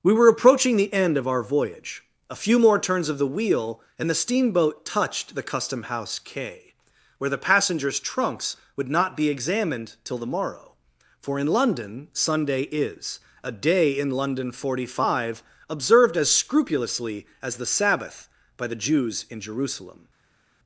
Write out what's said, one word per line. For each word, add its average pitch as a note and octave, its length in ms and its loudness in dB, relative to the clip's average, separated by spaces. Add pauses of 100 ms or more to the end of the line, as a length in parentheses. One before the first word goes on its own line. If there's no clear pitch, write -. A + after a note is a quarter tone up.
We F#3+ 100 6
were A#3 160 8
approaching B3 480 6
the G3 140 0
end F#3 240 2
of C3 120 -2
our B2+ 160 -2
voyage: A2 600 -4 (240)
a G#3 80 -12
few A3 220 2
more A3 220 6
turns F#3 280 -2
of C#3+ 120 -4
the C#3 140 0
wheel D3 480 -2 (180)
and E3 100 -2
the D#3+ 120 0
steamboat G3 640 0
touched - 520 -4
the C3+ 80 -6
Custom B2+ 400 -6 (100)
House A2+ 240 -8
quay, - 560 -14 (460)
where C#3 100 -2
the C3+ 140 -4
passengers' F3 560 2
trunks - 580 -4 (200)
would C3 120 -4
not D#3+ 280 0
be D3+ 120 0
examined C#3 760 -4
till B2+ 120 -6
the A#2+ 180 -6
morrow, E3 400 -6 (440)
for C#3 180 -4
in C#3+ 120 0
London D3 640 0
Sunday C#3+ 580 0
is C3 480 -4 (240)
A C3 80 -6
DAY D3 400 2
IN C#3 200 -2
LONDON C3 420 -2
forty C3 500 -4
five B2 400 -2 (260)
observed F3+ 480 4
as D3+ 140 2
scrupulously A#2+ 960 -2 (160)
as C3 140 -6
the A#2+ 100 -6
Sabbath E3 640 -2 (280)
by A#2+ 120 -6
the A2+ 120 -6
Jews B2+ 480 -2
in A2+ 120 -12
Jerusalem. G2 640 -8 (600)